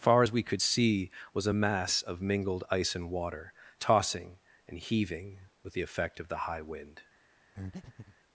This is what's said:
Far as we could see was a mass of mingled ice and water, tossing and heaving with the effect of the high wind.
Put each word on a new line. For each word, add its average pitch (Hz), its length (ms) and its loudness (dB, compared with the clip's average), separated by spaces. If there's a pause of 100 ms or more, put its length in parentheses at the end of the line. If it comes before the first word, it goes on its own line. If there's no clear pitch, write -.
Far 123 220 8
as 113 100 6
we 117 120 0
could - 200 -2
see 107 480 2 (240)
was 101 140 0
a 104 60 4
mass 104 500 2
of 90 180 -8
mingled 98 500 0
ice 92 260 0
and 87 140 -6
water, 87 440 -6 (260)
tossing 92 600 2 (260)
and 87 100 -12
heaving 95 640 -2 (240)
with 95 80 -12
the 92 100 -4
effect 85 380 -4
of 80 80 -10
the 82 240 -6
high 80 100 -8
wind. 76 420 -12 (1300)